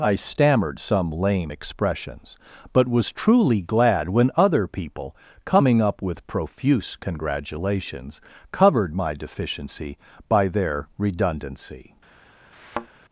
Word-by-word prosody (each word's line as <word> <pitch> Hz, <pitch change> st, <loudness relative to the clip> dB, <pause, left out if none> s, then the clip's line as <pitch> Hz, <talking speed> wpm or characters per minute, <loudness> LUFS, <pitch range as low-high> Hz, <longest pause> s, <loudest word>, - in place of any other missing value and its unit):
I 105 Hz, -, +3 dB
stammered 145 Hz, +7 st, +1 dB
some 95 Hz, -7 st, -1 dB
lame 90 Hz, -2 st, -1 dB
expressions; 75 Hz, -, -6 dB, 0.3 s
but 130 Hz, -1 st, +4 dB
was 120 Hz, -2 st, 0 dB
truly 215 Hz, -, +3 dB
glad 110 Hz, -3 st, +2 dB
when 120 Hz, +7 st, +3 dB
other 170 Hz, -, +4 dB
people, 80 Hz, -7 st, -10 dB, 0.3 s
coming 120 Hz, -4 st, +4 dB
up 105 Hz, -2 st, 0 dB
with 90 Hz, -4 st, -6 dB
profuse 130 Hz, -8 st, -2 dB
congratulations, 80 Hz, -1 st, -6 dB, 0.3 s
covered 115 Hz, -, +4 dB
my 95 Hz, -5 st, -2 dB
deficiency 70 Hz, 0 st, -8 dB, 0.3 s
by 100 Hz, -1 st, +4 dB
their 75 Hz, -4 st, -3 dB
redundancy. 85 Hz, -10 st, -5 dB
95 Hz, 105 wpm, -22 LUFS, 75-120 Hz, 0.3 s, but